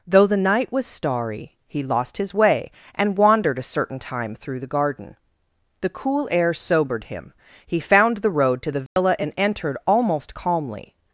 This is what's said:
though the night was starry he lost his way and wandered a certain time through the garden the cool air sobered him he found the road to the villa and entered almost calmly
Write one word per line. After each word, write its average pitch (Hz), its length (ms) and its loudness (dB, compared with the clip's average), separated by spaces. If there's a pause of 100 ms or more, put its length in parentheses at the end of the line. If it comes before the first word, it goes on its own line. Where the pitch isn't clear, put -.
though 190 200 8
the 202 100 2
night 196 340 2
was 254 140 0
starry 117 720 -4 (100)
he 147 160 -4
lost 127 340 -2
his 196 160 -4
way 196 380 2 (240)
and 202 220 0
wandered 202 420 4
a 127 40 -4
certain 135 360 -4
time 117 360 -6
through 127 240 -10
the 131 80 -10
garden 143 480 -4 (640)
the 185 80 -2
cool 277 420 -2
air 170 220 2
sobered 143 520 0
him - 280 -12 (320)
he 170 140 -4
found 208 380 4
the 202 120 -2
road 131 340 2
to 156 80 -4
the 139 100 -2
villa 185 380 0
and 151 180 -6
entered 185 480 -2
almost 202 480 0
calmly 151 640 -4 (180)